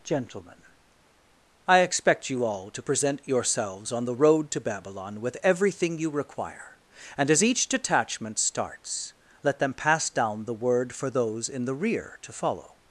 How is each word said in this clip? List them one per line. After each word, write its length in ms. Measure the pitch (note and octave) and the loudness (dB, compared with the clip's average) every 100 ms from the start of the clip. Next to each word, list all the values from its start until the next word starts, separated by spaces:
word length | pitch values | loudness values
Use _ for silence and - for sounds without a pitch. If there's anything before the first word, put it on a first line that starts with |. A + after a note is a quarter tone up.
Gentlemen, 600 | - D3+ A#2+ G2+ E2+ - - _ _ _ _ _ _ _ _ _ - | -2 -4 -2 -12 -16 -20 -20 _ _ _ _ _ _ _ _ _ 6
I 120 | F#3 | 6
expect 500 | F3+ - - D#3 - | 6 2 2 2 -2
you 140 | B2+ | -2
all 280 | A#2 G2+ G2 | -2 -4 -8
to 100 | - | -10
present 400 | - C3 C#3 C#3 | -2 0 0 -2
yourselves 680 | - B2+ A2 - G#2 F#2+ A2 | 0 0 2 -2 -4 -6 -6
on 140 | A#2+ | -4
the 100 | A#2+ | -2
road 340 | A#2+ D3+ D#3 D3+ | 4 6 6 2
to 100 | D3+ | -6
Babylon 600 | A#2+ G2+ F#2 G2 F#2+ G#2 | -4 -8 -10 -10 -10 -6
with 160 | A#2+ - | -6 0
everything 560 | F#3+ F3+ G3+ F3 F3 E3 | 2 4 0 0 -4 -4
you 100 | D#3+ | -4
require, 720 | C#3+ C3 - F2 - - - _ - - | -4 -6 -8 -10 -12 -20 -20 _ -20 -12
and 140 | - C#3 | -2 4
as 140 | D#3 | 6
each 240 | A3 B3 - | 4 2 0
detachment 720 | C4 - D3+ A2+ - A2 A2 | -2 2 2 2 -6 -6 -2
starts, 760 | - - E2+ - - - - _ _ _ | -2 -2 -6 -8 -10 -8 -10 _ _ _
let 160 | C#3+ - | -2 0
them 160 | C#3 | -2
pass 340 | B2+ D3+ D#3 - | 0 2 2 2
down 360 | - A#2 G#2+ | 0 0 -2
the 100 | G#2+ | -6
word 380 | A2 B2 B2 B2+ | -2 2 2 0
for 180 | - C3+ | -6 -4
those 360 | B2+ A2+ A2 A2+ | 0 -2 -2 -6
in 180 | C3+ | -6
the 100 | B2 | -4
rear 420 | C3+ G#3+ C#3+ - - | -2 -2 -2 -6 -16
to 100 | - | -18
follow." 440 | - E3 F#2+ - - _ | -4 -4 -4 -10 -20 _